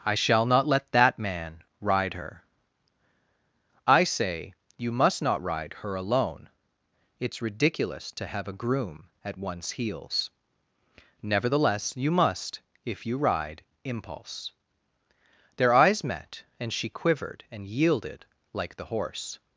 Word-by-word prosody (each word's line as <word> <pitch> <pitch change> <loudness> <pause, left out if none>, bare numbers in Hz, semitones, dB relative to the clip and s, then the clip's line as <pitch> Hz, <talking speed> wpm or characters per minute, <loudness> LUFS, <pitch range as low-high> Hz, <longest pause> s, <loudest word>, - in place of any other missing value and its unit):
"I 105 -1 +1
shall 110 +1 +4
not 125 +3 +5
let 135 -1 +1
that 125 +1 +7
man 85 -6 -6 0.2
ride 95 -2 +2
her." - - -11 1.4
"I - - +8
say - - -2 0.2
you 120 -1 -4
must 120 - +4
not - - +1
ride - - -5
her 100 -2 -5
alone." 115 +7 -1 0.7
"It's 125 0 -5
ridiculous 115 +8 -1
to - - -7
have 100 -1 -6
a 100 - -7
groom 105 - -3 0.2
at 100 -1 -7
one's 90 -3 -6
heels!" 115 -5 -3 0.9
"Nevertheless 105 +2 +1
you 140 +5 0
must, 175 -2 +1 0.2
if - - -7
you 120 +3 -2
ride 80 - -1 0.2
Impulse." 120 -6 -8 1.0
Their 125 -1 +5
eyes 195 +7 +7
met, 130 - -7 0.2
and 115 -2 -5
she 115 - -2
quivered 165 +4 -1
and 105 -4 -11
yielded 155 +11 0 0.3
like - - -6
the - - -9
horse. - - -5
115 Hz, 130 wpm, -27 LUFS, 100-130 Hz, 1.4 s, I